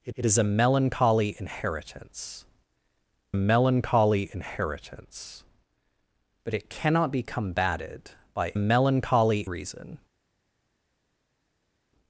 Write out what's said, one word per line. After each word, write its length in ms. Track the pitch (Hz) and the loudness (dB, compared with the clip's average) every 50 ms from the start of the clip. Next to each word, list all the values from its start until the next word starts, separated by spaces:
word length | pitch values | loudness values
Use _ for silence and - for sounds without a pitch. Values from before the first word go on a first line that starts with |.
| _ | _
It 120 | 123 - | -12 -8
it 120 | - 120 | -2 0
is 120 | 113 104 | 2 4
a 60 | 120 104 | 4 2
melancholy 920 | 104 104 107 120 127 135 135 135 131 - - 127 117 113 110 107 104 - - | 2 2 4 4 4 4 4 2 0 2 4 4 4 4 4 2 0 -4 -6
inheritance 1040 | 95 - - - - 98 80 76 - - - 76 - - - - - - - - - _ _ _ _ _ _ _ _ _ _ _ _ _ _ _ _ _ | -10 -10 -8 -6 -4 -4 -4 -6 -10 -12 -18 -18 -18 -16 -16 -16 -14 -14 -16 -18 -20 _ _ _ _ _ _ _ _ _ _ _ _ _ _ _ _ _
melancholy 1000 | - 98 98 101 110 120 127 131 127 127 - - - 117 107 107 104 101 98 - - | -4 0 2 4 4 4 4 4 2 2 0 2 4 4 6 6 4 2 0 -4 -8
inheritance, 1080 | 90 85 - - - 98 78 73 71 - - - - - _ - - - - - - - _ _ _ _ _ _ _ _ _ _ _ _ _ _ _ _ _ _ _ | -10 -10 -10 -6 -6 -4 -4 -6 -8 -12 -16 -18 -18 -20 _ -18 -18 -18 -18 -18 -20 -20 _ _ _ _ _ _ _ _ _ _ _ _ _ _ _ _ _ _ _
but 100 | _ 117 | _ -6
it 160 | 104 98 - _ | -6 -6 -8 _
cannot 440 | - - - 156 156 165 170 139 | -14 -4 0 0 2 2 0 0
be 100 | 143 131 | -2 -4
combated 880 | 113 - - 131 104 95 87 90 92 92 85 78 80 80 80 - _ - - _ _ _ _ | -4 -4 -6 -4 -4 -2 -2 0 0 0 -2 -4 -6 -10 -12 -16 _ -20 -20 _ _ _ _
by 160 | - 87 87 - | -4 -4 -2 -2
melancholy 920 | 104 101 107 117 123 135 135 135 131 - - 127 117 110 110 110 104 101 | -2 2 4 4 4 4 4 2 0 2 2 4 4 4 4 2 0 -2
reason. 560 | 92 87 85 87 - - - - - - - _ _ _ _ _ _ _ _ _ _ _ _ _ _ _ _ _ _ _ _ _ _ _ _ _ _ _ _ _ _ _ _ _ _ _ _ _ _ _ _ _ | -6 -8 -8 -8 -10 -12 -14 -14 -16 -16 -18 _ _ _ _ _ _ _ _ _ _ _ _ _ _ _ _ _ _ _ _ _ _ _ _ _ _ _ _ _ _ _ _ _ _ _ _ _ _ _ _ _